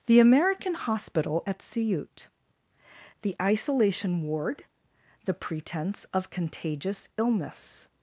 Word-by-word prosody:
The 235 0 +10
American 345 +10 +6
hospital 185 - -1
at 195 -1 -3
Siut. 215 - -3 0.9
The 200 -3 -1
isolation 200 - +2
ward 155 - -3 0.6
the 185 - +1
pretense 160 +4 -5
of 190 0 -1
contagious 170 +2 -4
illness. 220 -7 -2
195 Hz, 95 wpm, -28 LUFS, 165-230 Hz, 0.9 s, The